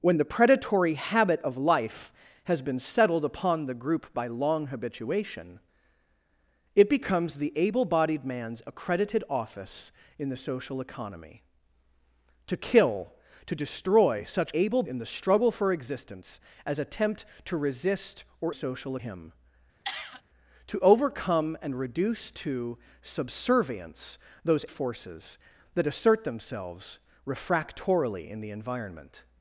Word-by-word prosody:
When 175 -1 +5
the 150 - +3
predatory 205 - +5
habit 205 -1 +3
of 130 - -4
life 150 -6 +1 0.3
has 170 -6 0
been 130 -1 -3
settled 165 - +4
upon 160 0 0
the 130 - -5
group 155 +7 -3
by 120 - -2
long 145 +6 -1
habituation, 115 - -6 1.2
it 205 0 +9
becomes 175 - +1
the 145 +1 -3
able 215 +10 +2
bodied 160 -4 +1
man's 115 -3 -7
accredited 205 +5 -1
office 105 -7 -6 0.3
in 145 -2 -4
the 130 - -5
social 130 0 -6
economy 100 - -12 1.0
to - - -2
kill, - - +4 0.3
to 175 - -4
destroy 180 - +3
such 175 - -3
able 215 +10 +2
in 125 - -7
the 115 - -8
struggle 210 - +3
for 200 -3 +1
existence 130 - -8 0.3
as 145 - -2
attempt 210 +8 -2 0.2
to 175 - -3
resist 190 +8 -2 0.2
or 165 - -2
social 130 -1 -6
him, 95 -10 -11 1.3
to - - -4
overcome 185 - +4
and 135 -3 -5
reduce 200 - -2
to 120 -5 -5 0.2
subservience 125 - -1 0.2
those 160 -3 +2
forces 115 - -8 0.4
that 170 -3 +1
assert 220 +9 +4
themselves 95 -5 -8 0.3
refractorily 160 - -1
in 110 +1 -11
the 105 0 -9
environment. 105 - -9
150 Hz, 120 wpm, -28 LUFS, 120-185 Hz, 1.3 s, it